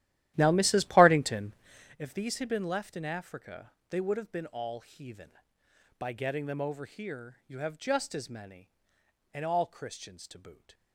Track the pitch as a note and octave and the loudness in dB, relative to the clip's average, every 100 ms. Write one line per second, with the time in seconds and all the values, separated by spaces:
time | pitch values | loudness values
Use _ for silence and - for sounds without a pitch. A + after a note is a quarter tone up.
0 | _ _ _ - D3+ F3+ F#3+ G3+ - - | _ _ _ 4 4 6 4 2 6 10
1 | F3 D#3+ B2+ G#2+ G#2 - - - - - | 10 10 2 -4 -6 -12 -20 -20 -20 -12
2 | D3 - A3+ - A#3+ A3 F3+ F#3+ - F3 | -8 -6 -6 -6 -4 -4 -2 -6 -6 -8
3 | D#3 F3 - D3 - F2+ A2+ _ _ F3+ | -6 -6 -8 -16 -14 -16 -16 _ _ -4
4 | F#3+ G#3+ G#3+ F3 E3 A#2+ A#2 A#2 - - | -2 -4 -4 -8 -8 -6 -6 -8 -14 -16
5 | C3 G2+ E2 - _ _ _ _ _ _ | -14 -14 -18 -20 _ _ _ _ _ _
6 | B2+ A#2 C3 D3 C#3+ C#3+ C#3+ C#3+ C#3 - | -10 -4 -4 -4 -4 -4 -4 -6 -12 -10
7 | G#3+ C3 A#2+ B2+ _ C3 D#3 D#3 - C4+ | -10 -10 -14 -20 _ -8 -8 -6 -2 -2
8 | - D#3 A#2+ A2+ G2+ F#2 F#2 _ _ _ | -2 -10 -8 -12 -14 -18 -20 _ _ _
9 | _ _ _ C#3+ D#3+ F3 E3 - A#2 - | _ _ _ -8 0 0 0 -6 -12 -12
10 | - F2+ - F2+ F#2 D2 _ _ _ | -16 -18 -20 -18 -20 -20 _ _ _